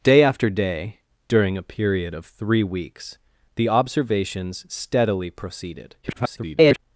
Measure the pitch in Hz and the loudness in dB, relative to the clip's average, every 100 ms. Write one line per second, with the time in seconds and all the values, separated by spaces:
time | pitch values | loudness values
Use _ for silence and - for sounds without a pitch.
0 | - 143 143 - 113 98 95 82 95 - | 6 6 6 2 -2 0 -2 -4 -8 -14
1 | _ _ _ 113 98 95 - - 104 95 | _ _ _ 2 2 -2 -8 -4 -2 -2
2 | 87 80 - _ 107 113 98 92 76 - | -4 -10 -16 _ 0 0 0 -4 -8 -16
3 | - - _ _ _ - 113 113 123 - | -20 -20 _ _ _ -4 0 2 0 -2
4 | 127 101 98 95 92 92 - - - 127 | 0 -2 -2 -6 -8 -10 -14 -16 -2 0
5 | 113 95 90 - 92 - 90 80 - _ | 2 0 -6 -10 -14 -12 -14 -14 -18 _
6 | - - 131 - 160 147 151 - _ | -12 -6 -8 -6 -8 4 4 4 _